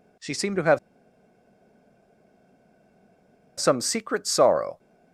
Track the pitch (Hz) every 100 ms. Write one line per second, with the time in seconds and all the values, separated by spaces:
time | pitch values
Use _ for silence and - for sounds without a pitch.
0 | _ _ - 143 202 190 160 143 _ _
1 | _ _ _ _ _ _ _ _ _ _
2 | _ _ _ _ _ _ _ _ _ _
3 | _ _ _ _ _ - - 131 - 226
4 | - - - - 127 78 50 50 _ _
5 | _